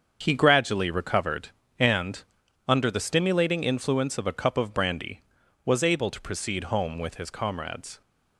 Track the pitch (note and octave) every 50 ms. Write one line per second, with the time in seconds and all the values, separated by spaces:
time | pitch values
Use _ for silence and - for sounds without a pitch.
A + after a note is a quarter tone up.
0 | _ _ _ _ - D#3 D3 B2+ D#3 D3 C#3+ C#3 B2 - G#2+ G2 F#2 F2 E2 F2+
1 | F2 - - G2+ F2 E2+ D2+ D2+ - - _ _ _ _ _ _ B2 A#2+ A2 F#2+
2 | F2 F#2 G#2 - - _ _ _ _ _ _ _ _ - C3 C3 B2 A#2+ G2+ G2+
3 | - - - E3 F3+ F#3+ F#3 F3 E3+ E3 E3+ E3+ D3+ A#2+ B2+ B2 - - C3+ C3
4 | C3 C#3 - - G2 F#2+ - - - B2+ - C3 A#2 G#2 G#2 G2+ F#2+ F#2 F2 D#2
5 | D2 E2+ G2 - _ _ _ _ _ _ _ _ _ - B2+ A#2+ E3 E3+ E3+ D3+
6 | B2 G2+ - - - - - - - - G2+ F2+ E2+ F2 A2+ G#2 F#2 E2 D#2+ E2
7 | E2 - - - F2 - - - A#2 G#2+ F#2+ E2 D#2 D#2+ E2 E2 - - - -
8 | _ _ _ _ _ _ _